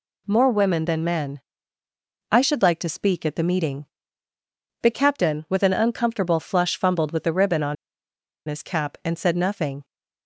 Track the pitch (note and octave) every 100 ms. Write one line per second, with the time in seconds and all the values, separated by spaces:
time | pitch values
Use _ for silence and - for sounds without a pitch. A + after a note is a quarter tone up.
0 | _ _ - G#3+ C4 G#3 G3 E3 D#3+ D#3+
1 | E3 E3+ C#3 C#3+ _ _ _ _ _ _
2 | _ _ _ A3+ C4+ C#4 F#3+ E3+ E3 -
3 | G3 F3+ D3+ D#3 E3 F#3 D#3+ C#3 D3 _
4 | _ _ _ _ _ _ _ _ A#3+ -
5 | C#4+ C#4+ E3 D3+ D#3 F#3 F#3+ F#3+ A#3 A3+
6 | A#3 A3+ F#3+ E3 - F#3 F3 - F#3 E3+
7 | D3+ D#3+ E3+ E3 G3 E3 D3 D3 _ _
8 | _ _ _ _ - D3 - E3+ D3 -
9 | E3 E3 F3+ F3 F#3 - D3 C#3 - _
10 | _ _